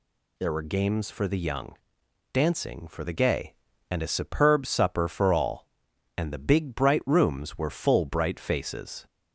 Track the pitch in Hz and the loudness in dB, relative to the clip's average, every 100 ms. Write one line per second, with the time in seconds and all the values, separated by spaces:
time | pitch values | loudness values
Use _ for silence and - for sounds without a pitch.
0 | _ _ _ _ 90 78 78 98 101 107 | _ _ _ _ -2 -2 -2 0 2 0
1 | 104 - 98 95 82 69 53 - _ _ | -4 -2 0 0 -2 -4 -8 -16 _ _
2 | _ _ _ 127 160 170 - 60 82 - | _ _ _ 0 2 0 -6 -10 -12 -8
3 | 80 87 127 76 - _ _ _ _ 85 | -6 0 2 0 -4 _ _ _ _ -4
4 | 78 - - - 147 151 131 - 98 - | -2 -4 -6 2 2 2 0 0 0 2
5 | 85 - 98 85 60 53 _ _ _ _ | -2 2 2 2 0 -6 _ _ _ _
6 | _ - 80 71 71 156 151 117 135 151 | _ -6 -6 -4 2 2 2 0 2 2
7 | - 165 104 67 76 - 78 - - 117 | 2 4 4 0 -6 -4 -6 0 4 4
8 | 76 82 82 - - 76 - 57 50 - | 4 0 0 -2 -2 -2 -2 -10 -10 -16
9 | - _ _ | -18 _ _